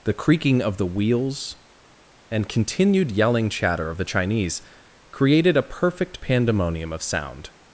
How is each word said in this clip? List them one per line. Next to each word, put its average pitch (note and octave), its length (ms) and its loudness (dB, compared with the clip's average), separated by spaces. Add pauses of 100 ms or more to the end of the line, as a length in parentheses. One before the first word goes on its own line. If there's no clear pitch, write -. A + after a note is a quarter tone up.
The G#2+ 120 -2
creaking C#3+ 480 2
of G2 140 -2
the G2+ 80 0
wheels A#2 720 -2 (720)
and A2 180 -2
continued F#3 600 2
yelling A2 380 2
chatter E2 420 -2
of E2 80 -8
the F#2 60 -2
Chinese F#2+ 580 -2 (480)
created D3+ 460 4
a C3 60 4
perfect - 580 -4
pandemonium F#2+ 720 0
of D#2+ 100 -8
sound. D2 480 -8 (240)